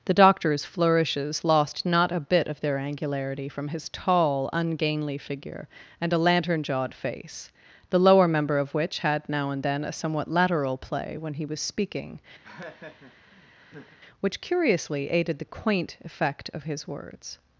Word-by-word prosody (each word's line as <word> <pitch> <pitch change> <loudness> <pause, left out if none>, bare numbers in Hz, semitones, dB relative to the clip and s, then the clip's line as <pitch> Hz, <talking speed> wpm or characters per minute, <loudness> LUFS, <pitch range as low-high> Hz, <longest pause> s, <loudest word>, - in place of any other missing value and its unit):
The 185 - +2
doctor's 180 -7 +6
flourishes 165 -4 +1
lost 155 -1 +3
not 175 0 +3
a 180 - -1
bit 165 +2 +2
of 150 - -7
their 145 -2 -1
angularity 140 -1 -5
from 140 0 -7
his 155 0 -7
tall 155 -7 +1
ungainly 155 -3 -1
figure 140 +1 -10 0.3
and 170 0 -2
a 170 - +4
lantern 170 -1 +3
jawed 130 -3 -3
face, - - -9 0.4
the 180 - +4
lower 190 0 +8
member 150 -2 +1
of 140 0 -2
which 160 +3 -1
had 150 -2 -1
now 145 -1 -2
and 140 -1 -4
then 140 +1 -1
a - - -5
somewhat 155 -2 -4
lateral 165 -7 +2
play 130 - -7
when 155 -2 -7
he 155 +1 -5
was 150 0 -7
speaking, 195 +6 -5 2.0
which - - -2
curiously 170 - 0
aided 170 -3 0
the - - -8
quaint 200 -7 -2
effect 160 -4 -4
of 165 - -9
his 150 -2 -7
words. - - -12
155 Hz, 155 wpm, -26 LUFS, 145-170 Hz, 2.0 s, lower